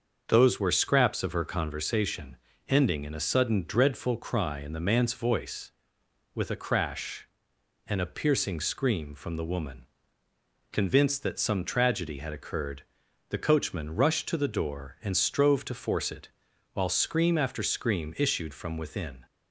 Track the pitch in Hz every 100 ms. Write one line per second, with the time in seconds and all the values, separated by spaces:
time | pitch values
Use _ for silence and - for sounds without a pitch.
0 | _ _ - 113 127 98 95 - - 139
1 | 120 - 90 87 80 92 78 73 - 110
2 | 101 - 71 65 _ _ - 139 120 76
3 | 73 78 - 131 123 104 82 107 135 120
4 | 127 117 - 113 80 71 73 80 90 117
5 | 117 - 117 104 - - - _ _ _
6 | _ _ _ 113 107 101 - 113 78 71
7 | - - - _ _ _ _ _ - 101
8 | 87 - 147 139 - 82 - - 131 95
9 | 73 73 85 80 80 90 71 65 - _
10 | _ _ _ _ _ _ _ - 95 135
11 | 143 - 98 - - 98 90 123 123 98
12 | 78 71 76 76 - 82 71 69 - _
13 | _ _ _ 104 - 151 - 85 76 80
14 | 147 156 - 156 143 104 78 69 69 -
15 | 104 92 - - 143 139 - 120 - 90
16 | - 71 - _ _ _ _ - 92 -
17 | - 160 170 165 135 - 104 - 120 95
18 | 78 80 143 - 80 - 85 80 78 104
19 | 78 65 - _ _